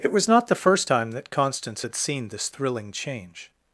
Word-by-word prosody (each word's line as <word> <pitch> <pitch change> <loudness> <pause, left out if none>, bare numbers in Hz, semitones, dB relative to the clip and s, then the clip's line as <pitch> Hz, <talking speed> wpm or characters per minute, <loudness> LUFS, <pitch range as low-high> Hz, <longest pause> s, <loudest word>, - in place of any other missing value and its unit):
It - - +1
was 205 -1 +3
not 235 +1 +6
the - - +3
first 185 +1 +3
time 115 -4 +1
that 130 +4 -10
Constance 135 -5 -2
had 120 - -8
seen 135 -7 -2
this 105 +1 -4
thrilling 120 -7 -5
change. 100 - -9
130 Hz, 210 wpm, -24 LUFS, 115-150 Hz, -, not